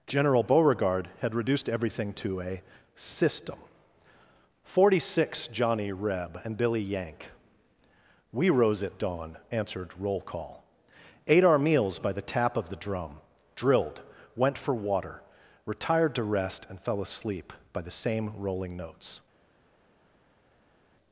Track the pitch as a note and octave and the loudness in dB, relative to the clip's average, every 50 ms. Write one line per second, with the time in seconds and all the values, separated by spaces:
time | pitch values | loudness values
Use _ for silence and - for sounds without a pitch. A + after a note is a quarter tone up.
0 | _ - A#2+ C#3+ C#3+ C#3+ C3 A#2+ A2 - C3+ D#3+ E3 D3 B2 F#2+ A2 F#2 F#2 F#2+ | _ 0 2 2 4 6 6 4 6 6 6 6 8 6 4 4 2 2 2 0
1 | F2+ - - - - A#2 G#2+ A#2 A2 B2+ C#3 C#3+ - - A2+ A2+ A#2 A2 - - | -2 -6 -8 -4 -4 -2 -2 -2 0 0 0 0 0 -2 0 0 0 -2 -2 -4
2 | G#2+ G2+ G2 - - G#2 F#2+ F#2 F2 F#2 F#2+ F2+ - - - - _ _ _ - | -6 -6 -6 -6 -4 -4 -4 -2 -4 -6 -6 -8 -10 -18 -20 -20 _ _ _ -10
3 | - - - - F3 D3 - - - - - - - - _ _ _ _ _ _ | -8 -6 0 2 2 0 0 -2 -8 -10 -12 -14 -18 -20 _ _ _ _ _ _
4 | _ - - - - _ _ _ _ _ _ _ _ - - F3+ F#3+ G3+ G3 E3+ | _ -20 -20 -20 -20 _ _ _ _ _ _ _ _ -2 4 6 6 6 6 4
5 | - - - E3 D#3 - - - - - A2 G#2+ A#2+ A#2 A#2 G#2+ G#2 G2+ G2 F#2 | 2 0 2 0 0 0 -2 -8 -8 -8 -2 0 0 2 2 0 -2 -4 -4 -2
6 | G#2 G#2 F#2+ F2+ F2 E2 D#2+ F#2 - A2+ A2 G2+ A#2+ A#2 A#2 A2+ G#2 G2 G2 F#2+ | -2 -2 -2 -2 -4 -8 -10 -10 -8 -8 -2 0 0 0 0 0 -2 -2 -4 -4
7 | F2+ D#2+ D#2 - - - - - _ _ _ _ _ _ _ _ _ _ _ _ | -4 -8 -12 -16 -20 -20 -20 -20 _ _ _ _ _ _ _ _ _ _ _ _
8 | _ _ _ _ _ _ - A#2 E3+ F#3+ D3 B2 A#2 G#2+ G#2+ G2+ G2+ F2+ - - | _ _ _ _ _ _ -2 0 2 4 6 6 6 4 4 0 -2 -6 -4 -4
9 | G#2+ F#2+ F2 E2 D#2+ D#2+ D#2+ - - _ A#2+ A2+ G2+ - - F#2+ F2+ E2 - F2+ | -4 -4 -4 -6 -8 -10 -12 -16 -10 _ -4 -4 -4 -4 -6 -10 -10 -10 -10 -6
10 | F#2+ G2+ G2 F#2 - - - E2+ D#2 C2+ - - _ _ _ _ _ _ - - | -4 -2 -2 -4 -6 -8 -10 -10 -10 -10 -14 -20 _ _ _ _ _ _ -20 -20
11 | - - - _ _ - D#3 F3 F3+ F3+ D#3 C#3 C#3 D#3+ D#3+ C3+ G#2+ F#2+ F2 - | -20 -20 -20 _ _ 4 6 6 8 6 6 6 6 4 4 4 4 2 -2 -2
12 | - G2+ F#2 G2 - - - B2+ A#2+ A#2+ - B2 G2 F2 G2 E2+ - G#2 G2 F2+ | -2 -2 -2 -2 -6 -4 -2 0 0 2 0 -2 -4 -4 -10 -8 -6 -4 -4 -4
13 | E2+ D2 D2 D2+ _ _ _ _ _ _ _ - A2+ C3+ C3 A2+ E2 D2+ - - | -6 -8 -12 -18 _ _ _ _ _ _ _ -2 2 4 4 4 2 -2 -8 -14
14 | - - - - - - _ A2 B2 C#3 C3+ - - - C3 A2+ G2+ G#2 G2 F#2 | -18 -20 -20 -20 -20 -16 _ 0 0 0 0 -2 -4 -4 -4 -2 -2 -2 -2 -2
15 | E2+ E2 D2+ - - - _ _ - - _ _ _ - G#2+ - - - E3 E3 | -2 -6 -14 -16 -20 -20 _ _ -20 -20 _ _ _ -8 -8 -6 -2 0 2 2
16 | E3 D3+ B2 B2 A2 G#2 G#2 G2 F#2+ F#2+ - - - - G2 F#2 - - A2 G2+ | 2 2 0 -2 -2 0 0 0 0 -2 -6 -8 -10 -12 -16 -8 -4 -4 -4 -2
17 | F#2+ - - - - A2 G2 E2+ - - - - - _ - F#2 E2 F2 - - | -4 -6 -8 -6 -4 -6 -6 -6 -8 -14 -20 -20 -20 _ -8 -8 -8 -6 -10 -4
18 | - A#2+ A2 A2 A2 G#2 G#2 G2+ G2 G2 F#2 F#2 F#2+ F2+ F2+ F2+ F2 E2 - _ | -2 -2 -2 -2 -2 -4 -6 -6 -4 -4 -4 -4 -6 -6 -8 -10 -10 -12 -12 _
19 | - - - - _ _ _ _ _ _ _ _ _ _ _ _ _ _ _ _ | -16 -16 -16 -18 _ _ _ _ _ _ _ _ _ _ _ _ _ _ _ _
20 | _ _ _ _ _ _ _ _ _ _ _ _ _ _ _ _ _ _ _ _ | _ _ _ _ _ _ _ _ _ _ _ _ _ _ _ _ _ _ _ _
21 | _ _ | _ _